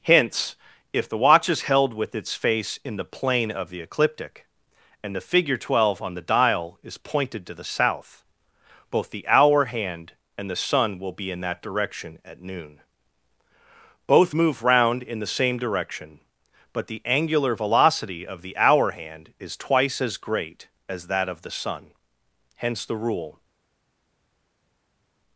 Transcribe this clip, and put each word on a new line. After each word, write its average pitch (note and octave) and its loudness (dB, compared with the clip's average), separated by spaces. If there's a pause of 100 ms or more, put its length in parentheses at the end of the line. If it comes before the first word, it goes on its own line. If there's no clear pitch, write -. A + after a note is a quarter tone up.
Hence, D3 4 (380)
if - -2
the A2+ -6
watch D3 6
is D#3+ -2
held C3+ 2
with G#2+ -4
its G#2 -6
face A2+ -2
in A2+ -6
the F#2 -4
plane B2 -2
of F2+ -6
the F2+ -10
ecliptic, G2+ -4 (560)
and G2+ -8
the F#2+ -4
figure D3 0
twelve A2 2
on F#2 -6
the F2 -8
dial G#2 2
is - -14
pointed B2 -4
to F#2 -12
the E2 -12
south, - -2 (680)
both G#2+ -2
the - -10
hour C#3+ 6
hand F#2+ -8 (240)
and G2+ -6
the F2+ -4
sun A2 0
will F#2+ -6
be F#2 -8
in F2+ -6
that F2 -4
direction G2 -6
at E2+ -18
noon. E2+ -12 (1300)
Both D#3+ 6
move D#3 0
round B2 4
in A#2 -8
the G#2 -4
same B2+ 0
direction, F2+ -6 (520)
but A#2 -4
the A2 -10
angular C#3 0
velocity G#2+ 2
of F2 -12
the F#2+ -12
hour A#2+ 4
hand D#2+ -16
is F2 -12
twice C3+ 0
as A#2 -2
great F2+ -6 (220)
as F2+ -8
that F#2+ 0
of E2+ -8
the F2+ -12
sun. - -8 (680)
Hence A#2+ -6
the A2+ -4
rule. G2 -4 (2000)